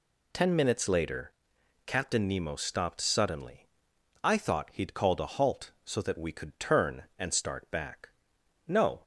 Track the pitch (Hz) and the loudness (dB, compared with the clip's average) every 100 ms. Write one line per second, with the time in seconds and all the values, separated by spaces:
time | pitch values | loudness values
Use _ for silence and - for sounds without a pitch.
0 | _ _ _ - 180 170 135 113 - 90 | _ _ _ 0 4 4 4 2 2 2
1 | 73 65 62 _ _ _ _ _ - 127 | 2 -6 -10 _ _ _ _ _ -4 -2
2 | 135 117 98 95 78 73 - - 87 - | 0 0 2 0 -2 -4 -4 -2 -2 -2
3 | - - 87 78 62 62 _ _ _ _ | 0 2 2 -2 -10 -16 _ _ _ _
4 | _ _ 170 214 - 80 69 - 95 - | _ _ 0 0 0 -2 -2 -6 -6 2
5 | 98 82 76 - 139 - - _ - - | 2 2 -2 0 0 0 -12 _ -6 -4
6 | 98 - 82 - 78 _ - 151 78 64 | -4 -4 -6 -8 -14 _ 2 2 2 -4
7 | - - 90 - - 67 - 82 76 - | -16 -8 -4 -2 -4 -8 -6 -6 -6 -12
8 | - _ _ _ _ _ - 202 156 - | -20 _ _ _ _ _ -2 2 2 0